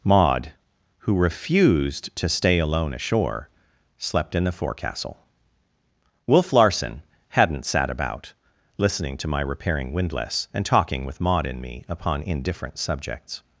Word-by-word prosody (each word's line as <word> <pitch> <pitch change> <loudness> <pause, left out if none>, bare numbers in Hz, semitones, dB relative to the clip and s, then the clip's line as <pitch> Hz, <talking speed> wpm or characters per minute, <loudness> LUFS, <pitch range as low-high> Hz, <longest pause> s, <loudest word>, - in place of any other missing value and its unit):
Maud, 90 -11 +4 0.5
who 105 - 0
refused 85 - +2
to - - -1
stay 90 -1 +4
alone 80 -2 0
ashore, - - -1 0.5
slept - - -2
in 90 - +1
the 90 - +1
forecastle. 90 - -6 1.1
Wolf - - +5
Larsen - - +4 0.3
hadn't 70 -5 +3
sat 70 - +1
about, 65 - -6 0.4
listening 100 -9 0
to 80 - -6
my 70 -2 -1
repairing 70 -1 -3
windlass 90 -2 -2
and - - -2
talking 65 - +2
with 65 - -10
Maud 90 -3 +2
and 65 -2 -7
me 60 0 -11
upon 75 0 -3
indifferent 75 -8 -5
subjects. - - -5
75 Hz, 130 wpm, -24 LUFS, 65-90 Hz, 1.1 s, Wolf